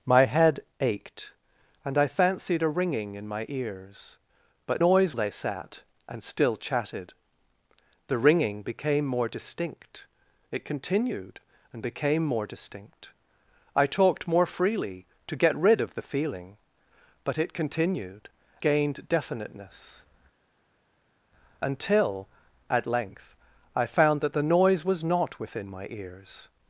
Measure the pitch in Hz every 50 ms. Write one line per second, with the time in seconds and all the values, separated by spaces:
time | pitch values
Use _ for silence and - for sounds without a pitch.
0 | _ 131 127 127 135 117 123 160 165 160 147 - - _ _ _ 143 123 104 104
1 | _ - _ - - - _ _ _ _ _ _ _ _ _ _ _ 143 135 143
2 | 147 135 - - 180 180 190 - - - 175 156 160 156 147 175 180 180 151 110
3 | 107 101 101 101 104 104 107 107 113 - 143 131 123 110 98 95 95 98 101 -
4 | - - - _ _ _ _ _ _ _ _ _ _ - 127 - 170 175 185 190
5 | 190 170 - 113 107 104 - - - 117 101 90 - - - - _ _ _ _
6 | _ - 123 117 - - - - 147 127 110 - - - 139 120 110 - - 101
7 | 90 - - _ _ _ _ _ _ _ _ _ _ _ _ _ _ _ _ _
8 | _ - 135 117 117 147 165 175 139 107 104 104 101 - 113 - - 151 147 147
9 | 147 139 127 123 120 113 - 135 - - - - 170 156 - _ - _ - -
10 | - _ _ _ _ _ _ _ _ _ - 131 _ - 151 135 - - 180 208
11 | 240 254 165 101 92 101 - - _ _ _ _ _ _ - 113 107 120 - -
12 | 151 143 151 160 165 147 127 113 107 101 - - - - - 101 101 - _ _
13 | - - _ _ _ _ _ _ _ _ _ _ _ _ _ 143 139 139 - -
14 | 190 190 - - - 175 165 175 180 - - - 180 202 226 208 127 101 92 92
15 | - _ _ _ _ - 165 127 170 160 123 143 160 202 226 139 117 101 - -
16 | - - - 139 156 151 107 90 87 92 104 _ _ _ _ _ _ _ _ _
17 | _ _ _ _ _ 147 131 151 160 - _ - 165 143 - 160 160 185 190 135
18 | 98 92 95 107 _ - _ _ _ _ _ _ - 151 147 151 147 147 139 -
19 | - _ 165 160 - - 135 113 107 - - 98 101 98 - - - - - -
20 | _ _ _ _ _ _ _ _ _ _ _ _ _ _ _ _ _ _ _ _
21 | _ _ _ _ _ _ _ _ _ _ _ _ - 139 139 - - - 202 214
22 | 185 110 98 95 98 _ _ _ _ _ _ _ _ _ 127 120 - 120 117 120
23 | 110 95 98 - - - _ _ _ _ _ _ _ _ _ 127 120 - - -
24 | 160 151 151 147 147 147 - 151 147 151 170 175 185 190 190 165 156 185 190 165
25 | 160 165 175 175 170 - - - 117 - - 110 98 98 95 92 95 - - 104
26 | 95 90 90 95 98 - - - - _ _ _ _